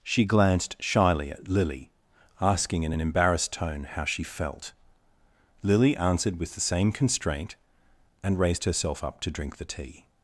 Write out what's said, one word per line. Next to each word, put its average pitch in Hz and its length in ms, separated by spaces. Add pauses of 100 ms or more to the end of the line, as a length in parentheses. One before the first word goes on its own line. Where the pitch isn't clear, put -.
She - 220
glanced 98 540
shyly 80 520
at - 160
Lily, 78 440 (480)
asking 92 440
in 80 100
an 80 80
embarrassed 85 520
tone 73 320
how 76 220
she - 180
felt; - 500 (880)
Lily 110 340
answered 90 440
with 85 140
the - 60
same 98 320
constraint, 87 640 (680)
and 98 160
raised 87 240
herself 82 400
up 71 180
to 82 100
drink 73 260
the - 80
tea. - 400 (180)